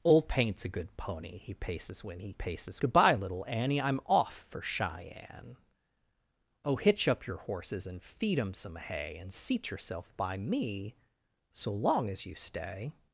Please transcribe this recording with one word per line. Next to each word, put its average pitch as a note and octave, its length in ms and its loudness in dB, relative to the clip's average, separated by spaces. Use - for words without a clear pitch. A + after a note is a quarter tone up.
Old D#3 240 8
Paint's A2+ 380 2
a G2+ 40 -2
good F2 280 -6
pony, F2+ 400 -6
he - 160 -10
paces - 500 -4
when F2+ 180 -8
he G2 120 -8
paces; - 500 -4
Goodbye, E3+ 360 6
little F#2 360 -2
Annie, C3 320 2
I'm C#3+ 240 0
off F#3 300 2
for - 260 -12
Cheyenne. - 960 -6
Oh, C#3+ 120 2
hitch G3+ 340 4
up - 160 2
your F2+ 120 -6
horses F#2+ 500 -4
and F2+ 160 -8
feed G3+ 360 -2
'em G2 140 0
some F2+ 220 -2
hay, D#2 420 -6
And G2 160 -6
seat - 380 4
yourself - 440 -6
by F#2+ 220 -2
me A2 560 -4
so - 220 -4
long B2 380 2
as F#2+ 160 -6
you F2+ 80 -10
stay. F#2 580 -6